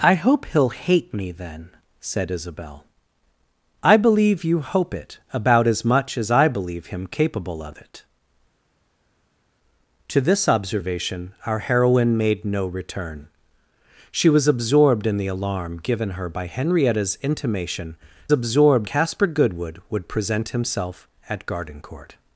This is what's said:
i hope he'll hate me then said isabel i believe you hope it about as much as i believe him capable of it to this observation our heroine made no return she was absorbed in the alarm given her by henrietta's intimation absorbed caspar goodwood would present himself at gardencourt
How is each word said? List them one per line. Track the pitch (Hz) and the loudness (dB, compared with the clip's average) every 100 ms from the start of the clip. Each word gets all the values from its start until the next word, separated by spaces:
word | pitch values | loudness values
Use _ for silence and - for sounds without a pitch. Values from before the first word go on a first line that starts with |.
i | 160 | 6
hope | 180 190 285 - | 4 4 2 2
he'll | 156 127 | 2 2
hate | - - 180 - | 0 0 0 0
me | 104 92 | -6 -6
then | 85 87 80 82 _ _ _ | -8 -12 -12 -16 _ _ _
said | - 107 90 | -8 -6 -4
isabel | 90 85 80 78 71 _ _ _ _ _ _ _ _ _ _ | -6 -8 -12 -14 -16 _ _ _ _ _ _ _ _ _ _
i | 156 220 | 4 6
believe | 226 214 208 196 | 6 4 4 2
you | 160 165 | 0 0
hope | 135 190 180 | 0 -2 0
it | 85 73 - _ | -6 -10 -20 _
about | 127 107 120 117 | -2 4 4 4
as | 107 | 2
much | 117 131 131 - | 2 2 0 -6
as | 107 | 0
i | 120 156 | 2 2
believe | 110 90 87 - | 0 -6 -8 -8
him | 92 | -10
capable | 92 - 160 104 87 80 | -8 -2 -2 -2 -6 -8
of | 76 76 | -10 -14
it | - - _ _ _ _ _ _ _ _ _ _ _ _ _ _ _ _ _ _ _ _ - | -20 -20 _ _ _ _ _ _ _ _ _ _ _ _ _ _ _ _ _ _ _ _ -2
to | 139 | 0
this | 131 196 - | 2 0 2
observation | 113 98 107 87 90 - 92 90 _ | 0 0 -4 -4 -6 -6 -8 -10 _
our | - 110 | -6 -6
heroine | - 123 123 123 117 113 | 0 2 4 4 2 2
made | 110 101 101 | 0 0 -2
no | 101 95 | -2 -4
return | 92 - - 82 76 73 _ _ _ _ _ _ _ _ | -6 -8 -8 -8 -10 -16 _ _ _ _ _ _ _ _
she | - 170 | 2 4
was | 147 139 | 4 4
absorbed | 123 113 147 147 113 107 | 0 2 4 6 4 0
in | 101 | -2
the | 98 | -4
alarm | 95 98 98 85 85 | -4 -4 -4 -6 -8
given | - 117 104 | -4 -2 -4
her | 90 87 | -4 -6
by | 87 90 | -6 -8
henrietta's | - 151 180 131 107 98 - | -4 -2 2 2 0 -2 -4
intimation | 139 151 127 101 87 - 82 80 - - - | -4 -2 -2 -4 -4 -6 -10 -12 -20 -20 0
absorbed | 143 117 127 147 131 | 0 2 4 6 4
caspar | 107 143 160 - 190 | 0 -2 -4 0 -2
goodwood | 151 123 85 85 80 _ | 2 0 0 -8 -10 _
would | 104 - | -8 -4
present | 107 98 107 110 | -6 -2 -4 -2
himself | 120 117 - 90 - _ _ - | -4 -4 -4 -6 -10 _ _ -12
at | 101 - | -10 -6
gardencourt | 87 82 71 - 71 71 - _ | -8 -8 -12 -14 -16 -16 -20 _